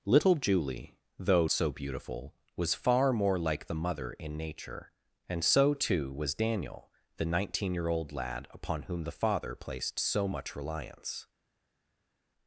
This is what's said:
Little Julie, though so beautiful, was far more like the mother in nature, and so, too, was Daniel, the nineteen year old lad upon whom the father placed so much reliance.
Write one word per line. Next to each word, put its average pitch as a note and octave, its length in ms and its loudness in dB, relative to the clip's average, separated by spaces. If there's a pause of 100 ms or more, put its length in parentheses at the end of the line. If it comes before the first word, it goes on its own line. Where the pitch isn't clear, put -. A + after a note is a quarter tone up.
Little D3+ 300 6
Julie, D#2 640 0 (220)
though F2+ 300 6
so D#2 220 2
beautiful, C2 640 -6 (240)
was E2+ 160 0
far C3 400 2
more G2 260 2
like D#2+ 280 0
the E2 80 -2
mother D#2 360 -2
in D2+ 240 -6
nature, - 560 -8 (380)
and E2+ 160 -2
so, C#3 280 4
too, D2+ 380 0
was C#2+ 220 -2
Daniel, G#2 580 -4 (240)
the - 80 -4
nineteen F2+ 500 -2
year E2+ 140 0
old E2 240 0
lad B1 400 -6
upon D#2 320 -4
whom E2+ 220 -4
the D#2+ 100 -4
father F#2 400 0
placed - 420 -6
so G2+ 300 0
much D2+ 300 -4
reliance. D2 680 -6 (1200)